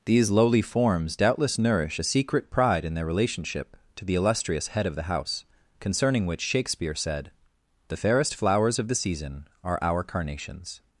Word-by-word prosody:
These 115 -1 +4
lowly 115 +2 +6
forms 90 -9 0
doubtless 145 -6 +2
nourish 80 -11 +1
a - - -3
secret 135 - +1
pride 125 - +2
in 80 0 -5
their 80 0 -3
relationship 85 0 -3 0.2
to 105 - -12
the 95 -1 -1
illustrious 110 +5 +1
head 105 -1 -2
of 90 -6 -3
the 80 - -5
house, 85 -4 -3 0.3
concerning 115 +3 +1
which 85 -2 -4
Shakespeare 85 - -1
said, 75 -3 -4 0.6
"The - - -7
fairest 125 +9 +2
flowers 105 +4 +2
of 115 - -2
the 125 - -1
season 75 - -4 0.2
are 90 -1 -2
our 85 +1 0
Carnations." 85 +1 -8
95 Hz, 170 wpm, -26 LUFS, 80-115 Hz, 0.6 s, lowly